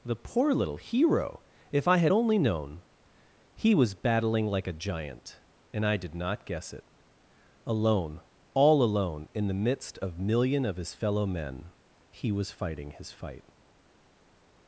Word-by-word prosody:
The 120 Hz, -1 st, -3 dB
poor 250 Hz, -, +1 dB
little -, -, -1 dB
hero! 285 Hz, +8 st, +1 dB, 0.3 s
If 145 Hz, +3 st, +1 dB
I 180 Hz, 0 st, +7 dB
had 170 Hz, +1 st, +5 dB
only 220 Hz, +1 st, +4 dB
known! 85 Hz, -, -1 dB, 0.7 s
He 220 Hz, -1 st, +4 dB
was 120 Hz, -, +4 dB
battling 115 Hz, +1 st, +1 dB
like 95 Hz, -2 st, -2 dB
a -, -, -4 dB
giant, 80 Hz, -5 st, -8 dB, 0.3 s
and 105 Hz, 0 st, -2 dB
I 105 Hz, 0 st, +3 dB
did 90 Hz, -3 st, -10 dB
not 90 Hz, +4 st, -5 dB
guess -, -, -7 dB
it. -, -, -15 dB, 0.8 s
Alone, 110 Hz, -8 st, 0 dB, 0.3 s
all 145 Hz, 0 st, +7 dB
alone, 95 Hz, -9 st, 0 dB
in 105 Hz, -2 st, -1 dB
the 95 Hz, -, -2 dB
midst 120 Hz, +7 st, -2 dB
of 90 Hz, -3 st, -7 dB
million 125 Hz, +7 st, +2 dB
of 95 Hz, -6 st, -3 dB
his 85 Hz, -2 st, -7 dB
fellow 105 Hz, -1 st, -1 dB
men, 80 Hz, -3 st, -7 dB, 0.4 s
he -, -, -5 dB
was 100 Hz, -1 st, -3 dB
fighting 75 Hz, -2 st, -7 dB
his -, -, -14 dB
fight. -, -, -13 dB
105 Hz, 155 wpm, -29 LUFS, 90-125 Hz, 0.8 s, I